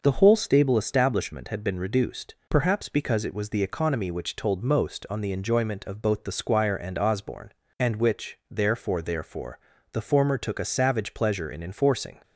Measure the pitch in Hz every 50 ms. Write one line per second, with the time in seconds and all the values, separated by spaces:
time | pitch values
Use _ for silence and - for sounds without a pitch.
0 | - 143 135 - 190 202 220 220 - - - 143 147 135 123 110 - - - 135
1 | 123 135 120 95 - - 78 67 60 - 110 104 104 101 95 90 92 95 110 131
2 | 120 - - - - - - _ _ _ - 147 - 180 196 - - - - 151
3 | - - 117 107 113 - - 104 104 104 - 104 98 - - - 160 156 143 117
4 | 101 90 85 87 85 - - - - 107 98 90 110 131 147 131 85 76 - -
5 | - - 101 107 104 98 95 95 98 110 117 117 113 110 104 92 - - 98 107
6 | 110 107 107 - _ - - - - - 113 110 110 104 98 - 78 92 92 76
7 | 95 110 110 95 - - 60 - - - _ _ _ _ _ - 123 120 110 107
8 | 117 117 107 - - - - _ _ _ 101 104 104 104 117 - - 107 95 85
9 | 82 90 85 80 - - - 80 64 60 60 _ _ _ _ _ _ _ - 113
10 | - - 143 143 139 143 139 127 - 117 104 - - - - - 127 131 127 117
11 | 104 - _ - 117 107 101 95 82 71 64 80 82 90 92 - 139 143 139 -
12 | - - - - _ _ _